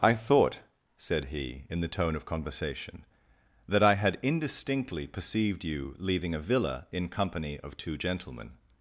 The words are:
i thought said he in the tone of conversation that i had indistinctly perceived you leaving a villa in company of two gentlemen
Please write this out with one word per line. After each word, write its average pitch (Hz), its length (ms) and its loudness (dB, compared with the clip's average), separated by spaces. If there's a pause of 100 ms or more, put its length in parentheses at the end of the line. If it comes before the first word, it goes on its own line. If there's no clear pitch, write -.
i 113 120 6
thought 113 460 4 (360)
said 76 280 -2
he 69 440 -8
in 85 120 -2
the 85 60 -2
tone 82 280 0
of 76 120 -6
conversation 76 760 -6 (640)
that 101 140 4
i 101 140 8
had 98 260 2
indistinctly 135 840 -2
perceived 101 580 0
you 71 320 -4
leaving 90 380 0
a 78 40 -2
villa 80 520 -2
in 90 180 -2
company 80 520 -2
of 71 160 -12
two 78 200 -4
gentlemen 69 540 -6 (300)